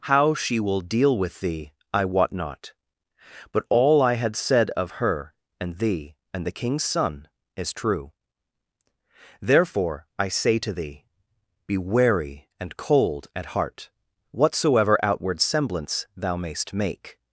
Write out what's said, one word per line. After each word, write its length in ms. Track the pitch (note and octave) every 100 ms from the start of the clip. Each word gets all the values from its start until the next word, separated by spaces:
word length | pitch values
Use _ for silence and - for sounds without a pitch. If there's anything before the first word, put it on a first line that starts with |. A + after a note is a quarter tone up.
How 320 | - C#3 D3+
she 260 | D#3 - A#2
will 220 | G2+ G2
deal 360 | F2 A2+ C#3 A#2
with 220 | F2+ -
thee, 320 | F2+ D#2+ D2 _ _
I 120 | G2+
wot 280 | F#2+ F#2 -
not; 400 | F#2 D#2 C2+ - _ _ _ _ _ - - -
but 140 | G#2+ -
all 320 | A#2 C3+ D3+
I 140 | B2+
had 200 | A#2 A#2
said 340 | G#2+ - B2+ G#2+
of 200 | - F2+
her 400 | - A#2 D#2 C#2+ _ _ _
and 180 | F2 E2+
thee 380 | A2 F2 D2 _ _
and 140 | F#2+ E2+
the 40 |
King's 320 | - A#2+ D3
Son 440 | - F3 A2+ D2 D2+ _ _ -
is 160 | F2
true. 400 | - A2+ F2+ C#2 _ _ _ _ _ _ _ _ _ _ _ - _
Therefore 680 | G2+ D3 F3 G#2 F2 D2 _ -
I 120 | G2
say 300 | - A#2+ A2+
to 140 | G#2+
thee, 320 | F2+ D2+ C#2+ _ _ _ _ _ _ -
be 100 | G2
wary 720 | F2+ A2+ B2 G2 C#2+ D2 _ _
and 180 | E2+ -
cold 500 | - D3 G2+ C#2+ -
at 120 | - E2
heart, 440 | G2+ D#2 - - _ _ _ _
whatsoever 680 | G2+ D3+ - D#3+ A#2+ G#2 G#2+
outward 380 | G#2 - F#2 E2+
semblance 680 | - D3+ C3 F2 D2+ - -
thou 220 | - F#2+ F2
mayst 360 | E2+ D#2 -
make. 460 | G2 G2 B1+ - - _